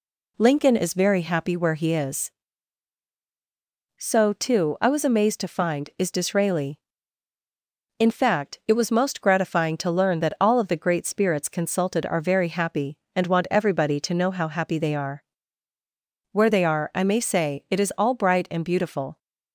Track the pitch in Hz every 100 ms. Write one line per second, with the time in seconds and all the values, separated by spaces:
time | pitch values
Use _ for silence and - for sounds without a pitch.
0 | _ _ _ - 226 294 269 233 170 180
1 | 196 190 170 170 - 175 165 156 160 165
2 | 135 - - _ _ _ _ _ _ _
3 | _ _ _ _ _ _ _ _ _ _
4 | - 233 208 208 - 233 156 - 240 294
5 | 285 220 214 - 180 - 170 147 147 -
6 | 185 180 175 202 202 170 139 151 _ _
7 | _ _ _ _ _ _ _ _ _ _
8 | 226 - 254 160 139 - - 220 233 226
9 | 277 - 202 190 185 175 160 160 180 175
10 | 190 170 160 - 202 247 202 160 180 175
11 | - - 196 147 - - 170 - 185 170
12 | - 165 160 190 175 180 165 156 139 147
13 | _ - 175 180 180 208 208 165 151 147
14 | - 175 180 185 160 156 160 160 151 147
15 | 139 143 _ _ _ _ _ _ _ _
16 | _ _ _ 196 220 196 170 156 151 -
17 | 196 220 - 185 151 143 _ 185 202 -
18 | 220 247 190 180 175 170 165 180 175 -
19 | 135 - _ _ _